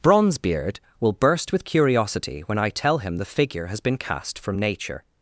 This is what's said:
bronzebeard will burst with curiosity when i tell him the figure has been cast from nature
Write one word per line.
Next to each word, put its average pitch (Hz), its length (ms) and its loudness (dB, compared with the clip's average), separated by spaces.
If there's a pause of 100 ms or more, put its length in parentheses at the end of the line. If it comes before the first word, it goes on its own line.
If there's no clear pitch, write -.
bronzebeard 131 760 2 (200)
will 110 140 2
burst 151 380 2
with 185 120 -2
curiosity 117 840 0
when 107 100 -2
i 107 140 0
tell 151 280 0
him 90 180 -4
the 95 100 -4
figure 104 400 -2
has 101 160 -8
been 127 160 -2
cast - 400 -8
from 98 200 -4
nature 98 460 -4 (200)